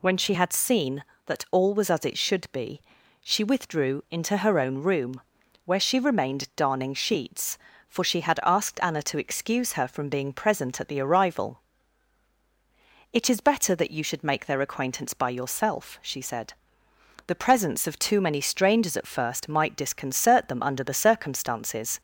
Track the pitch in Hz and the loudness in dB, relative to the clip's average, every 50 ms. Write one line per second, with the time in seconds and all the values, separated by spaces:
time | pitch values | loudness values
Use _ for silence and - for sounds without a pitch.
0 | - 185 185 180 - - 196 170 180 - - - - - 254 208 147 131 135 147 | 2 2 2 2 0 0 2 2 2 0 2 -2 2 2 2 2 2 -2 -4 -6
1 | - _ _ _ _ - - - - _ - 185 185 196 202 208 202 - 175 151 | -8 _ _ _ _ -6 -6 -6 -4 _ 2 4 4 4 2 0 2 2 0 0
2 | - 139 - - - - 208 180 - - - 135 117 - - - _ _ _ _ | 0 -4 -4 -2 -2 -2 -2 -2 -4 -6 -8 -8 -6 -6 -10 -14 _ _ _ _
3 | _ _ _ _ _ - - - 214 208 277 254 - _ - 160 135 131 135 143 | _ _ _ _ _ -4 -2 0 2 2 2 0 0 _ 0 0 2 2 0 -2
4 | - _ 165 165 160 - 202 196 190 220 196 156 131 131 135 135 147 185 196 156 | -6 _ -6 -6 -2 0 -2 2 2 4 4 4 2 2 -2 -2 0 0 0 0
5 | 127 120 131 127 _ _ _ _ _ _ _ _ _ - 180 190 - - - 262 | 0 -4 -8 -12 _ _ _ _ _ _ _ _ _ -2 0 0 2 2 2 2
6 | 247 294 247 190 131 131 135 139 139 - _ - 156 135 135 131 131 135 139 - | 2 4 2 2 2 0 -2 -6 -6 -8 _ 0 2 2 2 0 -2 -6 -4 -4
7 | - - 233 160 123 - - - - - - _ - - - - _ _ - - | -2 -2 -2 -2 -2 -8 -8 -6 -6 -6 -8 _ -14 -20 -20 -20 _ _ -4 -2
8 | 175 - - 170 - 165 160 - - - 180 208 220 - - - - 175 160 151 | -2 0 0 0 2 0 0 2 4 2 2 2 2 -4 -4 -2 -2 -2 -2 -2
9 | 147 - - 151 - - - - - - 226 247 247 - - - 127 123 - - | -4 -2 -4 -4 -4 -4 -8 -6 -2 -2 -2 0 -2 -2 -2 -2 -2 -2 -4 -6
10 | 147 143 139 139 139 139 135 - - 214 208 - 143 123 110 - - - 147 139 | -4 -4 -2 -4 -4 -4 -8 0 0 0 0 2 -2 -6 -6 -8 -8 -6 -4 -4
11 | 135 139 170 185 196 175 - - 95 110 127 _ _ _ _ _ _ _ _ _ | 0 2 4 4 4 2 0 -4 -6 -6 -6 _ _ _ _ _ _ _ _ _
12 | _ _ _ _ _ _ _ _ _ _ _ _ _ _ _ _ _ _ _ _ | _ _ _ _ _ _ _ _ _ _ _ _ _ _ _ _ _ _ _ _
13 | _ _ - 240 - - 247 202 _ 294 285 - - - 185 160 165 - 156 156 | _ _ -2 0 2 2 0 4 _ 2 4 4 2 0 2 2 0 -2 -2 -6
14 | 151 - - 147 - 151 139 139 - - 143 135 139 - - - 135 131 127 - | -4 -4 -6 -2 0 0 0 0 0 -2 0 0 0 -2 -2 -4 -4 -4 -4 -6
15 | 139 - - _ 135 123 123 123 123 127 - - 214 220 160 113 - - - - | -8 -10 -2 _ -2 -2 -2 -6 -6 -6 -2 0 0 0 0 -4 -8 -14 -20 -14
16 | - - - 135 127 - - 117 110 - - _ _ _ _ _ _ _ _ _ | -12 -10 -10 -8 -8 -8 -8 -8 -8 -10 -14 _ _ _ _ _ _ _ _ _
17 | _ _ _ - _ - 175 _ - - 262 240 202 151 - - - 160 151 _ | _ _ _ -20 _ -6 -6 _ 6 6 6 6 6 0 -2 -2 -4 -4 -2 _
18 | - - 214 202 190 165 151 143 - - - - 190 196 220 233 214 175 - - | 0 2 2 2 2 2 0 0 -2 -4 2 4 4 6 6 4 2 2 -2 -4
19 | - - - - 123 117 123 - - - 151 151 156 - - - 147 - - - | -6 -4 -4 -2 -2 -2 -4 -6 -8 0 2 2 2 2 0 -6 -6 -6 -6 -6
20 | - 135 131 - - 226 247 254 - - 127 120 120 139 139 131 131 - 135 - | -6 -4 -2 2 6 6 6 6 4 0 -4 -2 -2 -2 -2 -2 -4 -4 -4 4
21 | - 214 226 - - 156 131 - - - 120 110 117 - - 110 110 - - - | 4 4 4 4 -2 -8 -6 -4 -4 -4 -6 -4 -6 -6 -6 -6 -6 -6 -8 -6